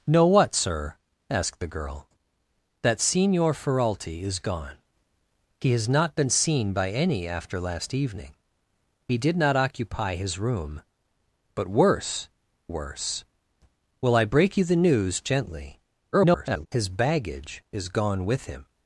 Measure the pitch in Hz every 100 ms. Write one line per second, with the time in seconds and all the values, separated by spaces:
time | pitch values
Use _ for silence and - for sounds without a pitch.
0 | - 165 170 202 156 - 92 80 76 -
1 | _ _ _ 107 - - 85 82 73 73
2 | - _ _ _ _ _ _ _ 123 110
3 | - 180 196 180 165 147 - 131 117 101
4 | - 82 98 92 - 85 71 69 _ _
5 | _ _ _ _ _ _ 135 120 110 143
6 | 165 - 135 - - 147 101 95 95 110
7 | 180 110 85 85 - 92 90 85 - 131
8 | 139 92 69 _ _ _ _ _ _ _
9 | - 120 143 175 147 131 131 - 113 -
10 | 101 90 95 87 113 113 76 78 _ _
11 | _ _ _ _ _ - 95 104 190 120
12 | - - - _ _ _ - 82 73 -
13 | - - - _ _ _ _ _ _ _
14 | 127 117 107 139 196 - 175 175 175 123
15 | 92 - - 135 95 78 69 - _ _
16 | _ 185 175 175 - 110 80 123 98 92
17 | 127 165 101 69 71 - _ 107 90 110
18 | 104 98 92 135 - 82 - _